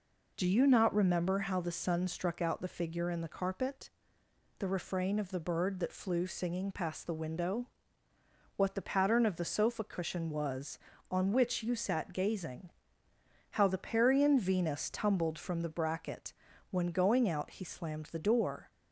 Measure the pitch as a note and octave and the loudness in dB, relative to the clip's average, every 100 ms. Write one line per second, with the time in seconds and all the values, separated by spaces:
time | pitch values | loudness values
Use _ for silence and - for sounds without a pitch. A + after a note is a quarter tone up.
0 | _ _ _ - F3+ G3+ C#4 B3 A3+ G#3 | _ _ _ -2 2 4 6 6 6 4
1 | F#3 F3 F3 G3 F#3+ F#3 F3 - - F3 | 2 2 0 -2 -2 -2 -2 -4 -2 0
2 | F#3 - F3+ D#3+ E3 - F#3 - E3+ E3+ | -2 -2 -4 -2 -4 -2 -6 -4 -4 -2
3 | F3 E3+ E3 - F3+ - C4 - - _ | -2 -4 -6 -4 -4 -2 -4 -4 -20 _
4 | _ _ _ _ _ _ F#3+ F#3 - F#3 | _ _ _ _ _ _ -2 -2 -2 -2
5 | F#3 G#3 G3 F3+ D#3+ E3 F#3 F#3+ F3+ - | 0 -2 -2 -4 -2 0 0 -2 -4 -4
6 | - F3 F#3 - F3 F3+ G3 - E3 - | -2 -2 -2 -4 -4 -2 -4 -4 -4 -4
7 | - D#3+ D#3 D#3+ F3 A3 B3 _ _ _ | -6 -4 -4 -2 -2 -2 -6 _ _ _
8 | _ _ _ _ _ - F#3+ - - G3 | _ _ _ _ _ 0 2 2 -2 0
9 | F#3+ A#3 A#3 E3+ E3+ - A3+ A#3+ B3+ - | 4 4 2 0 -2 2 2 0 -6 -6
10 | E3 E3+ E3 D3+ D3 C3 C#3+ - - - | -4 -4 -2 -2 -2 -4 -6 -12 -16 -20
11 | _ F#3 F#3+ A#3 A#3+ - A3 A#3 - E3 | _ 0 2 4 2 0 -2 -2 -2 -2
12 | - F#3 G3 G#3+ E3 B2+ F3 _ _ _ | -2 -2 0 0 -6 -8 -14 _ _ _
13 | _ _ _ _ _ - G3 F#3 - A3+ | _ _ _ _ _ 2 2 2 -2 2
14 | A#3+ C4+ C#4+ C#4 F#3 F#3 E3+ C#3+ - - | 4 6 6 4 4 2 0 -2 -6 -2
15 | G#3 F#3+ E3 D#3 - E3+ E3+ E3 D#3+ D#3+ | 0 2 0 -4 -4 -2 -2 -2 -2 -2
16 | - - - _ - - _ F3+ F3 E3+ | -6 -8 -10 _ -20 -20 _ -2 0 2
17 | F#3 B3 A3+ D3+ - - F3+ - D#3+ D#3 | 4 4 2 0 -4 -8 -10 -6 -6 -6
18 | D#3 E3 F#3+ A#3+ D#3+ C#3 - _ _ | -6 -2 2 4 2 -4 -14 _ _